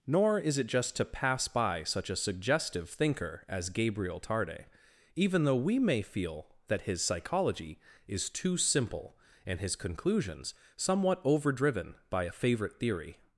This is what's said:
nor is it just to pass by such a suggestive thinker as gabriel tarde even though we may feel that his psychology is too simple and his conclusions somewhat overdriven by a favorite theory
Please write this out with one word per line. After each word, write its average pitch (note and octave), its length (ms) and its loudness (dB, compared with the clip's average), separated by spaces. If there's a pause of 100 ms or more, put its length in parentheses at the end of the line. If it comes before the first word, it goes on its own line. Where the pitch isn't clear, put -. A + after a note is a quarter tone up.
nor G3+ 320 4
is D3+ 180 0
it B2+ 100 0
just B2 300 0
to B2 80 2
pass - 420 0
by F#2+ 360 0
such - 260 -4
a F#2+ 60 -2
suggestive F#2+ 760 -2
thinker G#2+ 580 -2
as F#2 220 -4
gabriel G2 500 0
tarde F#2+ 460 -2 (500)
even F3+ 280 4
though C#3 140 4
we F#3 220 2
may E3 220 4
feel D#2+ 540 -6 (120)
that G2+ 160 0
his F2+ 200 -2
psychology F2+ 760 -2 (280)
is - 220 -4
too F3+ 280 -2
simple - 600 0 (280)
and F#2 140 -4
his F#2+ 160 -2
conclusions F#2+ 760 -2 (240)
somewhat F#3 480 2
overdriven C3+ 720 2 (120)
by F#2 140 0
a E2+ 80 -2
favorite A#2+ 480 0
theory E2+ 400 -2 (180)